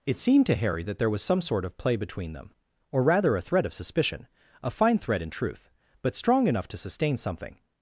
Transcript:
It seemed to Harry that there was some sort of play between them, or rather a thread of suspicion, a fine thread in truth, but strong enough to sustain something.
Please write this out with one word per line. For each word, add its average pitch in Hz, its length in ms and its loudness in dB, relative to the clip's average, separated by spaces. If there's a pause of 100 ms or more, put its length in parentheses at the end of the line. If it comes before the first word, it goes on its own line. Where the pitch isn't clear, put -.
It 127 120 -2
seemed 269 300 4
to 120 80 4
Harry 87 280 -2
that 98 140 -6
there 113 120 0
was 107 120 0
some 185 200 2
sort 104 220 0
of 90 140 -8
play 127 180 0
between 92 380 -6
them, - 200 -14 (380)
or 135 120 2
rather 165 320 4
a 90 60 0
thread 170 260 0
of 82 80 -4
suspicion, - 540 -2 (360)
a 131 80 -4
fine 226 260 2
thread 98 240 -2
in 82 80 -6
truth, - 400 -6 (320)
but - 140 -2
strong 247 320 2
enough 110 220 0
to 101 80 -8
sustain 139 400 -2
something. - 400 -6 (240)